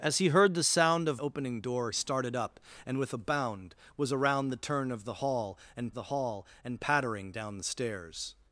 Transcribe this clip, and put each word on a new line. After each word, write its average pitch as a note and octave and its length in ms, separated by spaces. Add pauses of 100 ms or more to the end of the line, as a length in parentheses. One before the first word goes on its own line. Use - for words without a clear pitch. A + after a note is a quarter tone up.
As D3 160
he F#3 120
heard F#3 260
the E3+ 80
sound E3 440
of B2+ 140
opening C3 440
door A#2+ 320
started B2+ 420
up, A#2 240 (260)
and C3 140
with C3 140
a C3+ 40
bound, A2 600 (180)
was C3+ 160
around C#3 380
the B2+ 80
turn C3+ 340
of A2 140
the A2+ 100
hall A#2+ 420 (200)
and A#2+ 180
the A#2 100
hall B2 420 (200)
and B2 160
pattering A2+ 520
down G#2 280
the F#2 60
stairs. G2 720 (180)